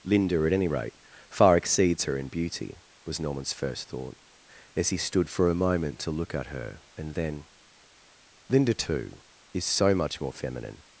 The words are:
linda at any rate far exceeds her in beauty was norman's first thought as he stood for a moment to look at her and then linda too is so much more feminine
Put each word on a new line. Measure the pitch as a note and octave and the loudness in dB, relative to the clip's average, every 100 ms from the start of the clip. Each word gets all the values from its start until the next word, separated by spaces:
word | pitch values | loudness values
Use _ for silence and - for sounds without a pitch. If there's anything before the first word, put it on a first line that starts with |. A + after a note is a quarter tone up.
linda | F2+ G2+ F#2 F2 | 4 2 4 2
at | D#2+ | 2
any | F#2+ F2+ | 2 2
rate | C#2 A1+ - - - - | 0 -4 -12 -20 -20 -18
far | - G2+ | 6 8
exceeds | F2 - - F2+ E2+ | 8 4 2 4 2
her | - C#2 | -2 -4
in | C2+ | -4
beauty | E2+ E2+ - G1+ - - - | -4 -4 -6 -10 -12 -20 -16
was | - D2+ | -10 -6
norman's | D#2 C#2 C2+ | -4 -4 -6
first | - C#2 B1 - | -4 -6 -6 -10
thought | C2 B1+ - _ _ - - - | -10 -10 -14 _ _ -20 -20 -6
as | - F2 | -2 0
he | F2+ | -2
stood | - F#2+ E2 | 0 0 0
for | - F2 | 2 2
a | |
moment | E2+ F#2 F2+ D#2 B1 | 4 2 2 -2 -4
to | - | -6
look | D#2 E2+ | -4 -4
at | D2+ C2 | -6 -6
her | C2+ A1 G1+ - - | -8 -10 -12 -16 -12
and | D#2 | -8
then | D2+ D#2+ D2+ C#2+ _ _ _ _ _ _ _ _ _ - | -4 -4 -6 -14 _ _ _ _ _ _ _ _ _ 0
linda | C3 B2+ | 2 2
too | A2 - D2 G1+ G1+ - _ _ | 0 -2 -4 -4 -14 -20 _ _
is | F#2 | -6
so | - - G2 | -4 2 4
much | F#2+ D2+ - | 4 0 -4
more | C#2 | -8
feminine | - C2+ B1 A1 G#1 - - | -6 -8 -6 -10 -14 -20 -20